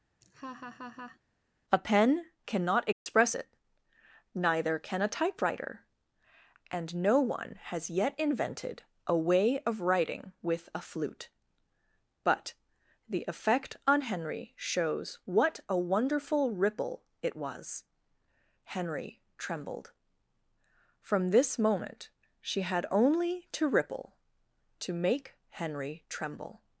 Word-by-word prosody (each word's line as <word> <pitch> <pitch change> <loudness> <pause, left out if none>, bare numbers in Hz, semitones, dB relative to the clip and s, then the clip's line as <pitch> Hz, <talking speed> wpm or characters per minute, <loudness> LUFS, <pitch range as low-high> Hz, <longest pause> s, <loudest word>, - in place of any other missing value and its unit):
A - - +7
pen 245 +11 +4 0.2
cannot 195 +1 +2
express 225 +2 +4
it, - - -6 0.9
neither 160 -2 +2
can 185 +4 -4
a 205 - +4
typewriter, 330 - -2 0.8
and 170 -1 -5
no 200 +10 +5
one 255 -4 -2
has 170 -1 -4
yet 200 +11 +1
invented 305 - -2 0.2
a 170 - +4
way 190 - +4
of 220 -4 -1
writing 185 +1 +1
with 170 0 -2
a - - -4
flute; - - -7 0.9
but - - +2 0.6
the - - -2
effect 250 +5 0
on 285 +1 +7
Henry 205 - -5
shows 165 -4 -1
what 215 - +3
a 185 - +2
wonderful 270 - +1
ripple 210 - -1 0.2
it - - -2
was. - - -7 0.8
Henry 175 -5 -6 0.2
trembled. - - -7 1.1
From 185 -3 +1
this 250 +4 +5
moment 215 -3 0 0.3
she 195 - -2
had 180 -1 -1
only 340 - +3
to 310 - +1
ripple - - 0 0.6
to 180 - -4
make 235 +11 0
Henry 155 -2 -6
tremble. 150 -1 -7
205 Hz, 105 wpm, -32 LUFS, 175-270 Hz, 1.1 s, A